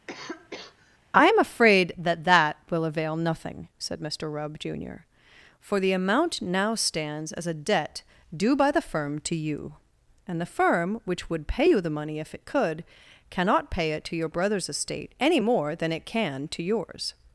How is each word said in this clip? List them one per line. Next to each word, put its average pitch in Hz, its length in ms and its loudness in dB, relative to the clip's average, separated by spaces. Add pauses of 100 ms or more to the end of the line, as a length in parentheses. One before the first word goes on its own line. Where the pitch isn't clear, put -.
(1160)
"I 294 120 10
am 427 120 6
afraid 202 580 4
that 170 280 -2
that 165 340 6 (140)
will 165 120 2
avail 156 320 -2
nothing," 165 520 -4 (100)
said 165 240 -8
Mister 156 260 -8
Rubb, 151 300 -8
junior, 156 480 -8 (540)
"for 202 200 -2
the 190 120 2
amount 202 500 2
now 196 320 0
stands 156 600 -4
as 175 120 -8
a 170 80 -4
debt 156 480 -2 (340)
due 220 200 2
by 277 160 4
the 302 100 2
firm 151 380 -4
to - 160 -4
you, 151 400 -6 (520)
and 170 140 -4
the 175 100 -6
firm, 220 540 2
which - 240 -4
would 160 160 -4
pay 311 240 2
you 254 140 6
the 165 100 -2
money 151 260 -6
if 151 160 -10
it - 120 -18
could, 170 360 0 (460)
cannot 247 420 0
pay 160 220 0
it 151 120 -6
to - 120 -8
your 160 140 -2
brother's 190 400 -2
estate - 500 -8
any 311 180 4
more 196 380 2
than 165 160 -2
it 160 160 -6
can 147 400 -4
to - 160 -8
yours." - 500 -4 (220)